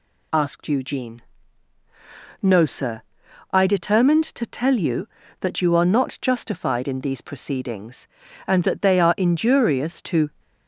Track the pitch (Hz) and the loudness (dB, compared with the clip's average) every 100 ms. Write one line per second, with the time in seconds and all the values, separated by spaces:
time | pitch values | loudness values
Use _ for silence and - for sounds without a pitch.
0 | _ _ _ 156 143 - - 143 131 139 | _ _ _ -2 -2 -6 -4 -4 -2 -6
1 | 120 117 - _ _ _ _ _ _ _ | -6 -12 -20 _ _ _ _ _ _ _
2 | - - - - 190 185 160 - 127 113 | -20 -20 -20 -2 2 4 2 0 -6 -6
3 | _ _ _ - - 190 190 196 - 214 | _ _ _ -20 -2 0 2 0 2 2
4 | 262 311 311 - 240 - 254 247 156 120 | 4 2 0 -6 -8 -2 0 0 0 -2
5 | 208 _ - _ 180 175 180 170 175 214 | -6 _ -20 _ -6 0 2 4 4 2
6 | - - - 247 - 196 147 123 131 131 | 0 -4 -4 -4 -4 -4 -2 -2 -2 -4
7 | 135 135 - 127 - 135 131 104 110 - | -4 -6 -8 -12 -6 -6 -4 -8 -12 -16
8 | - _ - - - 185 175 175 196 185 | -20 _ -20 -14 0 2 2 2 2 4
9 | 170 - 180 170 226 277 220 135 156 - | 4 2 0 0 2 2 2 0 -2 -8
10 | - 165 151 _ _ _ | -2 0 -2 _ _ _